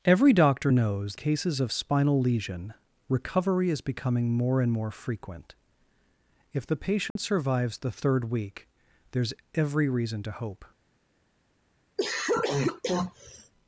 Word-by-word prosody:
Every 190 +10 +8
doctor 145 -5 +5
knows 100 -5 +1
cases 150 - -1
of 125 -4 0
spinal 140 -1 +2
lesion 105 -5 -2 0.3
recovery 185 +7 +1
is 145 -6 -2
becoming 120 -3 -1
more 125 +2 +2
and 120 -2 +2
more 110 -1 -2
frequent 100 -5 -9 1.0
if 140 -4 -4
the 155 - 0
patient 200 +4 -2
survives 130 - 0
the 130 -4 -4
third 130 -2 0
week 105 -5 -5 0.4
there's 125 0 -1 0.2
every 150 -2 +2
reason 115 -4 -2
to 110 - -7
hope. 110 -4 -10
130 Hz, 115 wpm, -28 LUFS, 115-150 Hz, 1.0 s, Every